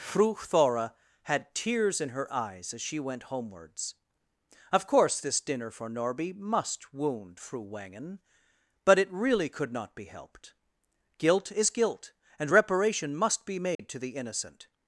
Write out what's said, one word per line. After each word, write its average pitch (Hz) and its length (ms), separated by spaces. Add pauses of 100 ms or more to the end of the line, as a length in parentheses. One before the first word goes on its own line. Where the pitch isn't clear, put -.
Fru 214 340
Thora 120 580 (300)
had 139 320
tears 220 460
in 143 80
her 131 240
eyes 101 400
as 117 80
she - 180
went 131 320
homewards. 101 640 (800)
Of 185 120
course - 360
this 139 180
dinner 120 320
for 117 180
Norby 127 460
must 202 580
wound 117 460
Fru 120 240
Wangen, 104 560 (640)
but 190 160
it 190 140
really 208 340
could 135 240
not 117 240
be 104 100
helped. - 480 (640)
Guilt 175 320
is 208 200
guilt, - 420 (280)
and 151 120
reparation 190 680
must 202 300
be 190 140
made 175 300
to 135 100
the 127 160
innocent. 113 540 (180)